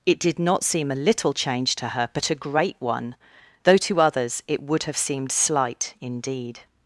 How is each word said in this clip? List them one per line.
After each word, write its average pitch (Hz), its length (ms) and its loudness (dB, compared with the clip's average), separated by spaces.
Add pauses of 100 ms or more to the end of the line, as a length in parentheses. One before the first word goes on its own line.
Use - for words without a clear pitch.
It 165 140 4
did 170 200 0
not 175 240 2
seem 147 280 0
a 131 40 -2
little 147 380 2
change 127 420 -2
to 123 140 -6
her, 120 240 -2
but - 160 -4
a 160 60 0
great 147 440 -2
one, 120 360 -4 (500)
though 185 140 8
to 180 220 0
others 131 460 2
it 185 160 -2
would 151 220 -2
have 151 120 -4
seemed 135 340 -4
slight - 720 0
indeed. 123 600 -8 (240)